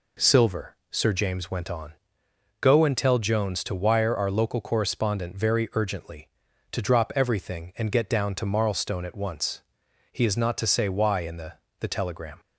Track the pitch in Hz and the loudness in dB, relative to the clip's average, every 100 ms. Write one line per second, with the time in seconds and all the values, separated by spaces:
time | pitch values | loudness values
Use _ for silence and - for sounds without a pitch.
0 | _ - - 131 117 90 - _ _ - | _ -2 4 6 4 0 -10 _ _ -2
1 | 113 92 98 92 85 92 85 82 76 - | 0 0 -2 -2 -4 -6 -4 -8 -8 -16
2 | _ _ _ _ _ _ 131 147 156 131 | _ _ _ _ _ _ 4 6 4 2
3 | 131 123 104 110 98 90 - 95 104 113 | 2 2 2 0 0 -4 -6 0 2 2
4 | 110 107 98 101 113 117 - 113 101 - | 2 0 0 0 0 -2 -2 0 0 0
5 | 110 104 90 95 110 113 113 113 104 87 | -2 0 -6 -2 0 2 0 0 -2 -4
6 | - 78 - _ _ _ _ - 101 120 | -10 -16 -16 _ _ _ _ -6 2 2
7 | 113 139 127 104 - 87 87 - 110 117 | 2 0 2 0 -2 -8 -8 -4 0 0
8 | 110 110 101 95 101 104 110 98 - 92 | 0 0 0 -2 0 2 0 0 -4 -4
9 | 90 98 98 78 - - _ _ _ _ | -4 -4 -6 -4 -6 -8 _ _ _ _
10 | _ - 113 101 117 - 110 - 101 95 | _ 0 0 2 0 0 -2 0 0 2
11 | 107 98 85 85 80 - _ _ 101 - | 2 0 -4 -8 -10 -14 _ _ -6 -2
12 | 90 82 78 76 _ | -4 -4 -12 -14 _